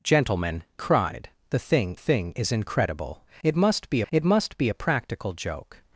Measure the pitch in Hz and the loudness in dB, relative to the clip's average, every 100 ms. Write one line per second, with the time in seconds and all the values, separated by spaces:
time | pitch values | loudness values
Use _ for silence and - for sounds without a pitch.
0 | - 151 127 92 87 82 - - - 147 | 4 4 4 0 -2 -4 -10 -14 2 2
1 | 92 60 - _ _ 123 - 151 90 87 | 2 -6 -16 _ _ -4 2 0 0 -4
2 | - 127 87 82 107 113 104 - 104 80 | 0 0 0 -6 -2 -2 -2 0 -2 -2
3 | 78 76 _ - 160 151 202 214 - 127 | -8 -10 _ -2 0 4 2 2 -2 -2
4 | 104 160 165 208 - - 123 - - 135 | 2 2 4 2 0 -2 -2 0 -2 -2
5 | - 117 101 87 95 76 - - _ | -4 -8 -6 -6 -6 -8 -12 -20 _